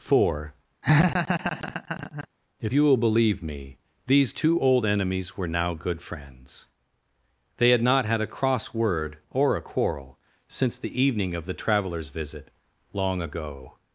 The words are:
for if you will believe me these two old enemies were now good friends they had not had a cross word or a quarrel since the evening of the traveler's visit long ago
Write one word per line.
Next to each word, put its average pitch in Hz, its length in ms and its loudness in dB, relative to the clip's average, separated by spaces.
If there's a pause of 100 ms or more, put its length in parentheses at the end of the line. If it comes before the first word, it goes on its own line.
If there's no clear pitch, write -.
for 82 540 0 (2000)
if 110 120 -2
you 147 120 4
will 143 120 6
believe 110 460 4
me 71 360 -8 (280)
these 139 260 4
two 165 280 0
old 127 260 4
enemies 95 500 0
were 92 120 -2
now 85 260 0
good 82 260 -4
friends 67 680 -14 (880)
they 120 140 6
had 117 100 4
not 127 240 2
had 107 160 0
a 107 60 -2
cross - 440 -2
word 82 460 -2 (140)
or 131 240 2
a 82 60 -4
quarrel 76 580 -4 (280)
since - 300 -2
the 117 240 -4
evening 104 320 0
of 82 120 -4
the 90 80 -4
traveler's 87 560 -2
visit 76 420 -8 (420)
long 95 260 0
ago 76 580 -8 (180)